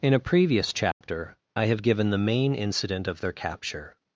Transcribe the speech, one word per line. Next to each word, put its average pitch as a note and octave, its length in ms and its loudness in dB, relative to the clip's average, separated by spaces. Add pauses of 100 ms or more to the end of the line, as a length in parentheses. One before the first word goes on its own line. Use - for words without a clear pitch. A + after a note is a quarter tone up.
In C3+ 140 4
a B2+ 40 2
previous D#3+ 540 2
chapter E2 640 -4 (180)
I A2 100 2
have A2 180 0
given G#2+ 260 2
the G2+ 80 0
main B2 380 2
incident G2 520 -4
of F2+ 140 -8
their F#2 100 -2
capture. - 680 -10 (180)